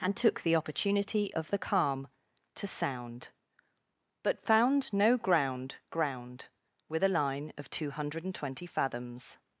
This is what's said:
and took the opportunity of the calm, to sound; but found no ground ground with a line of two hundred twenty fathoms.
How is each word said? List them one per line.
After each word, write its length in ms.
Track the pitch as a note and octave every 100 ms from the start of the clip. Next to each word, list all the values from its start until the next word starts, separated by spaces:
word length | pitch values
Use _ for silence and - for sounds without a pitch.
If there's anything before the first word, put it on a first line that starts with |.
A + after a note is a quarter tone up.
and 160 | F3+ G3+
took 240 | A#3+ -
the 140 | E3
opportunity 760 | D#3+ D#3 - G3+ G3+ G3 G#3+ G#3
of 160 | - D#3+
the 80 | F#3+
calm, 480 | - G3 D3 C3+ C3+ _ _ _ _
to 120 | - G3
sound; 640 | - D3+ B2+ A#2+ A#2+ - _ _ _ _ _ _ _ _ _
but 200 | G#3 -
found 480 | - A3 B3 C#4+ -
no 240 | G3 G#3+
ground 600 | B3 - E3+ C#3 B2+ C3 - _
ground 580 | E3 D3 B2+ B2 B2+ - _ _ _ _
with 140 | D#3+
a 120 | F#3+
line 380 | F3+ C#3+ C#3 D3+
of 140 | - -
two 220 | - D3
hundred 420 | D3 D3 D#3 F3+
twenty 320 | - C3+ C3
fathoms. 720 | F3 - C3+ B2 B2 A#2+ - - _ _